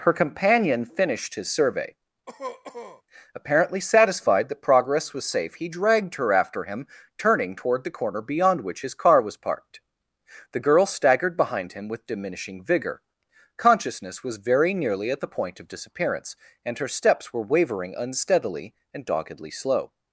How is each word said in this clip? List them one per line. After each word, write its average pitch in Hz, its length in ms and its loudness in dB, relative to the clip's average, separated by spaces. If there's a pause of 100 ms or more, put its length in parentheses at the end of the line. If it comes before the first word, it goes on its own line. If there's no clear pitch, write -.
Her 170 120 4
companion 165 720 0
finished 143 500 -4
his 98 160 -8
survey; 117 440 -2 (1400)
apparently 156 440 0
satisfied 170 680 4
that - 140 -10
progress 135 500 4
was 139 160 -6
safe, 85 240 -4
he 170 160 -8
dragged 196 460 0
her 110 180 0
after 92 300 2
him, 101 240 -8 (320)
turning 120 360 0
toward 127 280 -2
the 160 100 -8
corner 104 260 -4
beyond 160 420 0
which 92 200 -8
his 135 140 -8
car 160 260 6
was 107 160 -6
parked. - 460 -8 (680)
The 120 140 -4
girl 160 200 6
staggered 143 500 2
behind 113 380 -2
him 101 140 -10
with 110 180 -10
diminishing 98 580 -10
vigor; 113 380 -2 (560)
consciousness 131 680 0
was 117 140 -6
very 131 340 2
nearly 113 380 -2
at 139 100 -4
the - 80 -8
point 92 320 -6
of 87 80 -18
disappearance, - 680 -6 (300)
and 120 140 -6
her 135 100 -6
steps - 420 0
were 117 120 -4
wavering 107 520 0
unsteadily, 120 800 -4 (180)
and 139 120 -14
doggedly 80 460 -6
slow. - 400 -2 (220)